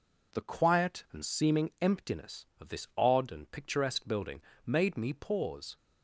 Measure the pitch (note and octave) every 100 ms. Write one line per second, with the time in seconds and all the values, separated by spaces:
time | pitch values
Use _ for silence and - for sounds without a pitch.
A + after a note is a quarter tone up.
0 | _ _ _ A2 - - E3 F3 F3+ -
1 | - D#3 D3 - D#3 D#3 D#3+ _ F#3 G3
2 | - F2 - - - _ D#2+ F2 - -
3 | A#2+ C3 C3 D2+ D2+ - - C#3+ C3+ -
4 | - G#2+ F#2+ C#2 - - - D3 F#3+ B2
5 | A#2 C#3+ - G#3 A2+ C#2+ - - _ _